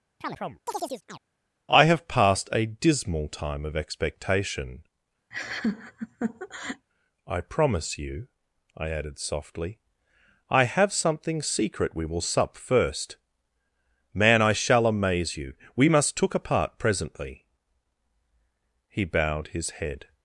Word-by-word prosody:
I -, -, +11 dB
have 170 Hz, +1 st, +3 dB
passed 100 Hz, -1 st, +3 dB
a 110 Hz, -, +1 dB
dismal 110 Hz, -, 0 dB
time 75 Hz, 0 st, -7 dB
of 75 Hz, +1 st, -8 dB
expectation, 75 Hz, -4 st, -3 dB, 2.4 s
I -, -, -4 dB
promise 85 Hz, -, -1 dB
you." 70 Hz, -2 st, -10 dB, 0.5 s
I 80 Hz, 0 st, -5 dB
added 75 Hz, -3 st, -7 dB
softly, 85 Hz, +7 st, -7 dB, 0.7 s
"I 130 Hz, 0 st, +7 dB
have 200 Hz, +10 st, +2 dB
something 160 Hz, -4 st, 0 dB
secret -, -, -1 dB
we 80 Hz, 0 st, -4 dB
will 85 Hz, +2 st, -5 dB
sup -, -, 0 dB
first, -, -, 0 dB, 1.0 s
man 110 Hz, +3 st, +7 dB
I 110 Hz, 0 st, +5 dB
shall 120 Hz, +2 st, +4 dB
amaze 95 Hz, -7 st, 0 dB
you! 70 Hz, -4 st, -10 dB, 0.2 s
We 135 Hz, +6 st, +6 dB
must 145 Hz, -2 st, +4 dB
took 195 Hz, -, 0 dB
apart -, -, -1 dB
presently." -, -, -3 dB, 1.4 s
He -, -, -3 dB
bowed 75 Hz, -1 st, -1 dB
his 85 Hz, -1 st, -5 dB
head. -, -, -8 dB
95 Hz, 105 wpm, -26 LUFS, -, 2.4 s, I